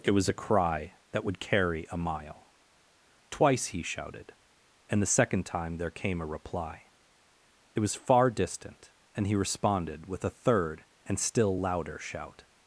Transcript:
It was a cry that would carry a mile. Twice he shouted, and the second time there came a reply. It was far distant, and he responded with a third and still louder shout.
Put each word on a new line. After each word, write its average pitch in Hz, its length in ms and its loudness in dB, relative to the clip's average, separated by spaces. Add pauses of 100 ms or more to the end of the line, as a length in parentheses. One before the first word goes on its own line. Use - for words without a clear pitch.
It - 80 4
was 98 160 4
a 101 60 0
cry 85 600 0 (160)
that 110 120 -4
would 98 160 -4
carry 87 520 0
a 90 60 -6
mile. 80 580 -6 (760)
Twice 139 380 2
he 85 160 -6
shouted, - 500 -10 (560)
and 110 100 2
the 101 60 4
second 107 400 2
time 85 320 -4
there 82 140 -4
came 92 280 -4
a 80 60 -4
reply. 78 640 -8 (880)
It 110 60 0
was 104 120 0
far 127 380 4
distant, - 600 -6 (200)
and 104 140 -2
he 104 80 2
responded 92 720 0
with 92 180 -6
a 98 40 0
third 85 560 0 (180)
and 98 160 -2
still 98 400 2
louder 87 380 -4
shout. - 460 -12 (240)